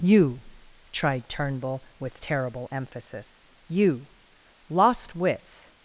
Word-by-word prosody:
"You!" 175 - +7 0.5
tried 130 -5 +1
Turnbull 135 -2 -3
with 130 -2 -9
terrible 125 -4 -3
emphasis. 130 -2 -9 0.3
"You! 165 -7 +2 0.6
Lost 195 +3 +4
wits!" 180 +1 0
135 Hz, 90 wpm, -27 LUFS, 130-175 Hz, 0.6 s, You